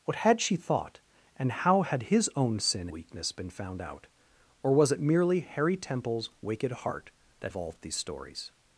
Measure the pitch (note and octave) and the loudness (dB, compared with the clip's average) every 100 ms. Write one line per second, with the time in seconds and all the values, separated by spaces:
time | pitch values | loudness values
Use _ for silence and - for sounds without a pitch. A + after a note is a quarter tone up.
0 | - - A3 A3+ - E3+ - C3+ D2+ - | -4 2 4 4 2 0 2 0 0 -14
1 | _ _ _ - C3 A#2 F3+ F#3+ F3 C#3 | _ _ _ -4 -2 2 4 4 4 -2
2 | A2 A3 G#3+ - B2 G#2+ - G2+ F2 E2 | 2 2 2 0 0 2 0 -2 -6 -10
3 | - E2+ D#2+ - F#2 - F#2+ F2+ E2 D2 | -12 -8 -8 -6 -10 -8 -10 -8 -8 -12
4 | - _ _ _ _ _ C3+ C#3 C#3+ C3 | -18 _ _ _ _ _ 4 6 6 4
5 | D3 E3 F3 F3+ B2+ - D#3 F#3 - B2+ | 2 4 4 2 -2 0 0 0 -4 -4
6 | A#2+ A2+ A2 _ G2 A2 G#2 - - C#3+ | -2 -4 -6 _ -6 -2 -2 -4 -6 -6
7 | - _ _ _ - F#2+ E2 - D#2+ - | -12 _ _ _ -8 -6 -8 -10 -8 -8
8 | - C#2 C2+ - - _ _ | -8 -10 -12 -14 -16 _ _